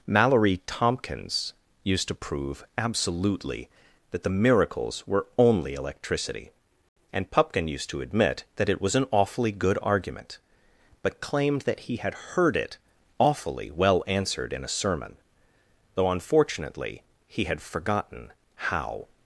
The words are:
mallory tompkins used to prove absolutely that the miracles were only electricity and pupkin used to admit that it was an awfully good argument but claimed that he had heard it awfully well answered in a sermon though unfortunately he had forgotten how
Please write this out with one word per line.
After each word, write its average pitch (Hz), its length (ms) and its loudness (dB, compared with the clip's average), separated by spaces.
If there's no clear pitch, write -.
mallory 107 580 6
tompkins - 880 -2
used 92 240 0
to - 80 -6
prove 69 500 -6
absolutely 90 920 -2
that - 140 -8
the 95 80 0
miracles 95 760 2
were 98 220 0
only 95 380 4
electricity 67 760 -6
and 95 160 -4
pupkin 95 380 0
used 69 240 -6
to 71 100 -6
admit 76 420 0
that 101 140 0
it 92 120 0
was 98 140 0
an 131 160 4
awfully 107 400 2
good 98 300 0
argument - 580 -4
but - 180 -4
claimed 143 400 0
that - 200 -2
he 120 160 -6
had 101 180 -6
heard 165 240 2
it - 220 -6
awfully 69 500 0
well 90 380 4
answered 95 460 -2
in 67 100 -6
a 65 100 -8
sermon 73 460 -4
though 95 160 2
unfortunately 87 960 0
he - 160 -4
had 82 180 -2
forgotten 85 720 -6
how 57 520 -6